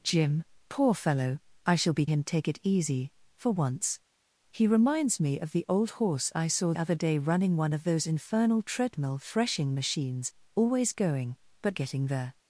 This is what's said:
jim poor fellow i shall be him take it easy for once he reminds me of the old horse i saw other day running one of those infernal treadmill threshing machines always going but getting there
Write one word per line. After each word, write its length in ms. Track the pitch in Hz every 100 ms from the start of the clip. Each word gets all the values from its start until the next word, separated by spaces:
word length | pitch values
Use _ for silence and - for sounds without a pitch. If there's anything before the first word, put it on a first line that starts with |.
jim 400 | - 170 151 151 - - -
poor 260 | - 277
fellow 440 | 185 165 139 127 139 - -
i 100 | -
shall 180 | 175 175
be 140 | 156 147
him 180 | 151
take 240 | 143 165 156
it 120 | 147
easy 500 | 196 190 147 131 131 _ - _
for 160 | 247
once 480 | 185 135 131 - - _ _ _ _ _
he 160 | - 214
reminds 540 | 220 240 311 277 -
me 180 | 147 139
of 120 | 160
the 140 | 170 -
old 220 | 190 220
horse 400 | - 214 139 -
i 140 | 165 165
saw 240 | - 175 165
other 200 | 165 165
day 220 | 165 151
running 380 | 143 175 190 165
one 160 | 156
of 120 | 151
those 240 | 175 165 160
infernal 540 | 156 - 220 226 226
treadmill 560 | - - 247 - 139 139
threshing 560 | - 220 240 - 139
machines 600 | 135 135 170 131 127 123 - - -
always 360 | 233 254 240
going 440 | - 185 139 123 127 - _
but 160 | 208
getting 360 | 185 135 135 139
there 280 | 135 127 -